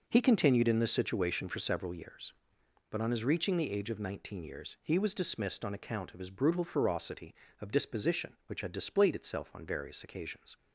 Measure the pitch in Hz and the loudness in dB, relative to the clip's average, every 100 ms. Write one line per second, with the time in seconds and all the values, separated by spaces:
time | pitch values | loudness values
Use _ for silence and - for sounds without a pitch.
0 | _ 240 254 220 147 123 117 113 117 - | _ 4 6 6 6 6 6 4 4 2
1 | 113 104 87 - 92 - - 87 90 87 | 0 2 0 0 -6 -4 -2 -2 -2 -6
2 | - - - _ _ _ _ _ _ 104 | -10 -14 -16 _ _ _ _ _ _ -2
3 | 113 120 117 170 - 180 156 104 101 104 | 0 0 2 2 2 0 0 -2 -2 -4
4 | 98 98 - 98 78 69 80 - - 170 | -4 -6 -8 -8 -8 -10 -12 -12 0 2
5 | 202 - 185 - 98 - 107 101 - 113 | 2 0 -2 0 -2 -2 -6 -6 -4 -6
6 | 92 92 92 98 139 175 170 151 110 85 | -6 -8 -12 0 2 2 -2 2 2 2
7 | - - 82 - - _ 98 135 - 107 | -4 -10 -12 -16 -20 _ -2 0 0 -2
8 | 123 170 - - _ 98 95 92 - - | 0 -2 -6 -14 _ -8 -6 -4 -2 4
9 | 202 - - 82 76 - 82 80 69 - | 4 2 -4 -6 -6 -12 -4 -4 -4 -10
10 | - 92 80 - - - _ | -10 -8 -8 -10 -16 -20 _